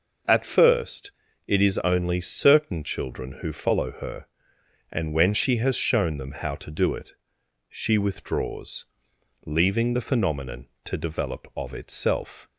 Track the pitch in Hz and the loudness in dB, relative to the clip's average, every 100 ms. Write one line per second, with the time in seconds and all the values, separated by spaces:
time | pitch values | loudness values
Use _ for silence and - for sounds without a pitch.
0 | _ _ - 113 - - 156 64 - - | _ _ 2 2 2 6 6 6 -2 -10
1 | - _ _ _ - 98 98 95 90 92 | -12 _ _ _ 0 4 4 4 2 2
2 | 87 90 - - 139 147 - 82 76 - | 2 -2 -2 2 6 6 4 -6 -4 -4
3 | 67 - 65 - 82 - - 101 65 - | -6 -6 -10 -6 -6 -2 0 0 -2 -6
4 | 65 55 - _ _ _ _ _ _ - | -8 -8 -14 _ _ _ _ _ _ -4
5 | 80 78 92 104 - 120 127 127 - 117 | -2 2 2 2 0 0 0 -2 0 0
6 | 87 73 67 73 76 73 - 78 87 62 | 0 -2 -6 -6 -6 -6 -8 0 0 0
7 | - _ _ _ _ _ _ - - 107 | -10 _ _ _ _ _ _ -8 0 2
8 | 101 - - 76 62 52 57 - - _ | 2 -2 -2 -2 -2 -6 -8 -12 -12 _
9 | _ _ _ _ - 76 90 104 120 123 | _ _ _ _ -2 2 2 2 0 -2
10 | - 123 92 71 65 60 - _ - 82 | 0 0 0 -2 -6 -10 -12 _ -8 -4
11 | 80 76 67 64 - - 65 62 - - | -4 -4 -4 -6 -8 -8 -8 -8 -6 -2
12 | 110 69 50 - - | 0 0 -4 -16 -20